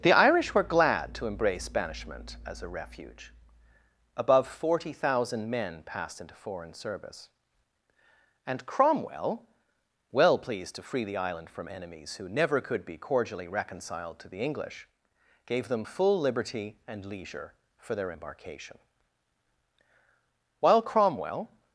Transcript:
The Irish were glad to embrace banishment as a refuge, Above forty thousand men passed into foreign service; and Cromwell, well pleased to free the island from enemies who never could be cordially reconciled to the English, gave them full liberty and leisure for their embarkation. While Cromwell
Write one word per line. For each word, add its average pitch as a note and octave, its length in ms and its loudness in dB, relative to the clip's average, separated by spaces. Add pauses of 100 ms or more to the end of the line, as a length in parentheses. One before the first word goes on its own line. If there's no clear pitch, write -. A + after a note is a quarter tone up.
The - 120 8
Irish D4 420 6
were G3+ 80 6
glad C#3+ 520 4
to A#2+ 120 -6
embrace G2+ 420 0
banishment D#2 760 -6
as - 180 -10
a F#2 40 -8
refuge, D#2 680 -12 (840)
Above C3 300 6
forty D#3+ 440 -2
thousand B2 580 0
men F#2+ 360 -4
passed - 340 -8
into E2+ 160 -16
foreign E2+ 380 -12
service; - 560 -10 (1160)
and C3 200 -6
Cromwell, F3+ 840 0 (640)
well C#3+ 260 6
pleased F#2+ 380 -8
to - 80 -10
free B2+ 220 -4
the G2 120 -6
island F2 320 -4
from E2+ 200 -10
enemies E2+ 460 -12
who G2 120 -12
never C#3+ 340 0
could G#2+ 220 -4
be D#2+ 140 -12
cordially G#2 500 -2
reconciled F2 720 -8
to - 80 -18
the F#2 140 -10
English, B2+ 480 -8 (560)
gave A#2+ 240 -4
them A2+ 160 -2
full F#3+ 360 2
liberty A#2 580 -2 (100)
and G#2 180 -10
leisure F2 480 -10 (240)
for - 180 -6
their F#2+ 160 -2
embarkation. D#2 680 -14 (1800)
While G#3 220 10
Cromwell E3 760 0 (180)